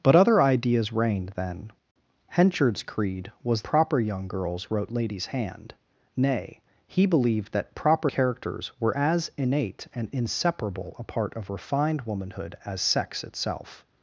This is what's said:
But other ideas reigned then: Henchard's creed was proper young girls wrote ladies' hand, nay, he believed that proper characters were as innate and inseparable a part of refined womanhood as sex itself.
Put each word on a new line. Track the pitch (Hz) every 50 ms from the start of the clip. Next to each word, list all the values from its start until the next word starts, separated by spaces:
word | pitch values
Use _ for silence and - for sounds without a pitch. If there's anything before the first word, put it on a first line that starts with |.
| -
But | 131 143
other | 170 196 233 226 190
ideas | 139 135 131 127 117 120 120 117 110 101
reigned | 113 113 117 113 104 98 92 90 95
then: | - 92 92 87 90 104 110 - _ _ _ _ _ _ _ _ _ _ _
Henchard's | - - 180 196 - - 143 123 98 -
creed | - - - - 104 98 95 92 90 - _ _ -
was | 123 117 107 -
proper | - - 156 160 - 160
young | 131 110 107 101 95 95
girls | 92 92 95 92 87 87 90 - -
wrote | - 90 101 -
ladies' | 113 120 117 107 107 92 -
hand, | - - 127 110 92 95 92 - - - _ _ _ _ _ _ _ _
nay, | 131 131 139 131 101 90 - - _ _ _ _ _ _
he | _ - 180 190
believed | 190 180 143 120 120 110 107 101 - -
that | 104 - _ _
proper | - - 156 160 - -
characters | 139 - - 131 127 120 - - 90 98 95 95 - - _
were | 113 113 -
as | 143 143 151 170 175 160 - _
innate | - 135 123 135 151 127 95 - - - - -
and | 120 113 -
inseparable | - 131 120 107 - - - 175 165 - 120 101 92 92 90 90 -
a | - 113
part | - - 117 107 101 -
of | 113 101 -
refined | 98 92 - - 143 139 147 156 156 143
womanhood | 117 110 107 98 95 92 - - 87 87 - - -
as | 104 98 95
sex | - - - 131 92 - - - -
itself. | - - - - 110 85 - - - - - _ _ _ _